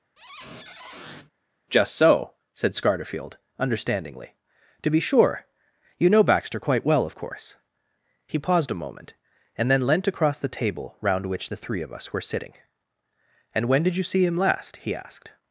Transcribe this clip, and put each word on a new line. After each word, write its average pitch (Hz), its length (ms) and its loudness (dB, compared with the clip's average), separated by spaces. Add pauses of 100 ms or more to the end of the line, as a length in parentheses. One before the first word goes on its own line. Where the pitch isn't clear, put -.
(1700)
"Just - 280 2
so," 135 360 6 (220)
said 101 180 -2
Scarterfield, 80 640 -2 (220)
understandingly. 98 760 -4 (480)
"To - 80 0
be 156 100 4
sure! 190 460 4 (540)
You 175 100 6
know 214 140 6
Baxter 107 360 2
quite 127 240 0
well, 135 220 2
of 76 100 -6
course." - 420 -12 (720)
He 156 120 -4
paused 165 320 2
a 92 100 -2
moment, 62 320 -10 (420)
and 123 160 2
then 131 140 4
leant 160 220 2
across 156 320 2
the 135 100 -2
table 82 520 -4
round 95 260 0
which 92 240 -4
the 101 80 -6
three 101 240 -6
of 67 120 -8
us - 200 -12
were 95 80 -2
sitting. - 340 -6 (1000)
"And 117 160 -2
when 135 140 4
did 175 140 0
you 185 80 0
see 190 200 2
him 170 120 0
last?" - 400 -2
he 98 180 -4
asked. - 360 -14 (200)